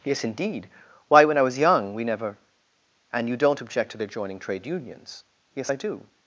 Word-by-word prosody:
"Yes, 140 -1 -2
indeed. 170 - -5 0.4
Why, 150 0 +10
when 155 -1 +1
I - - +5
was 130 -1 +1
young 150 - +4
we 115 +2 -5
never" 110 -3 -4 0.7
"And 115 -1 -2
you 125 - -2
don't 145 +1 +2
object 120 -2 -4
to - - -14
their 110 -1 -5
joining 95 -1 -9
Trade 95 +3 -7
Unions?" 175 +4 -10 0.3
"Yes, 135 0 -4
I 140 - -1
do." 210 +8 -8
125 Hz, 200 wpm, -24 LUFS, 110-150 Hz, 0.7 s, Why